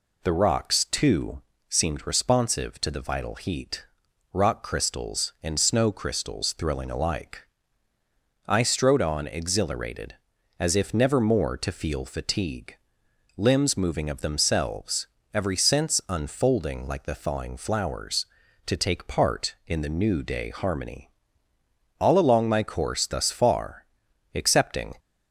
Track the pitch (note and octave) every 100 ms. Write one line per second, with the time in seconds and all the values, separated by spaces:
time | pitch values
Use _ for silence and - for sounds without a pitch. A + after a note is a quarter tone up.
0 | _ _ F#2 E2 G2+ C2 - - - -
1 | D3 E2+ G#1+ A#1+ _ _ _ - E2+ D2
2 | - - - B2 A#2 - A#1 - - C#2+
3 | C2+ C2+ A#1 A1 - D#2 B1 - - _
4 | _ _ _ F2+ G2+ G#2 - D2 - -
5 | A1+ G#1 - _ D#2+ D#2 - A#2 A2+ -
6 | C#2+ - - G#1 - - E2 C#2 B1+ B1
7 | E2 C2+ - - _ _ _ _ _ _
8 | _ _ _ _ - G#2+ B2 - B2+ C#3
9 | E2+ D2+ D2 E2 E2+ G2 E2 B1 A#1 -
10 | G#1+ - _ _ _ _ F2+ F#2+ G2 A2
11 | C3 C3+ A2 A2+ C#2 B1 - - D#2+ C#2
12 | C2 D#2 - - F2+ B1+ - - _ _
13 | _ _ _ - G#2+ C3+ C#3 - F2+ D#2+
14 | D2+ C#2 D#2 D2+ - G2+ B1+ G#1 - -
15 | - _ _ G#2+ G2 F#2 - C#3+ D#3+ -
16 | - F2 D2 - B2+ B2 D2+ B1+ C2 C#2
17 | - C#2+ - C#2 B1 C2 - G#2+ F2+ A1
18 | G#1 - - _ _ _ - F#2+ G2+ F2+
19 | - - G#2+ A1 - - - E2 D2 D#2+
20 | A2 E2 B1+ A#1+ A1+ - G2 D2+ A#1 -
21 | - _ _ _ _ _ _ _ _ _
22 | G#2+ F3 D#3 A#2 A2+ A2 G#2 - C2+ -
23 | - - - - A#2+ A#1+ G#1+ - _ _
24 | _ _ _ - - D3+ - - A1 -
25 | _ _ _